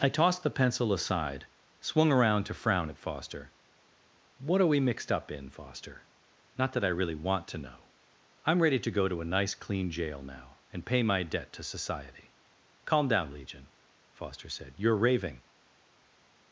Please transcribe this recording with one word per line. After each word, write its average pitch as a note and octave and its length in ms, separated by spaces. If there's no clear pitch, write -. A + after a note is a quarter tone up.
I C#3 60
tossed F3 320
the D3+ 80
pencil B2 440
aside, D#2 520
swung D#3 320
around A2 340
to G2 100
frown F2+ 340
at D#2 80
Foster. C#2+ 560
"What D#3 200
are F#3+ 60
we D3+ 140
mixed C3 320
up F2+ 180
in, C#2 220
Foster? C#2 580
Not C3 160
that A2 100
I F2+ 140
really F2 160
want F2 360
to F2+ 100
know. - 300
I'm E3+ 200
ready C#3 160
to A2 120
go F#2+ 160
to F2 140
a E2 100
nice F#2+ 220
clean F#2+ 380
jail D#2 320
now, C2+ 380
and F2 140
pay B2 160
my G2 180
debt E2 320
to - 80
society" D2+ 720
"Calm D3+ 220
down, F2+ 240
Legion," C#2+ 380
Foster D2+ 380
said. - 260
"You're G#2+ 220
raving." G2 460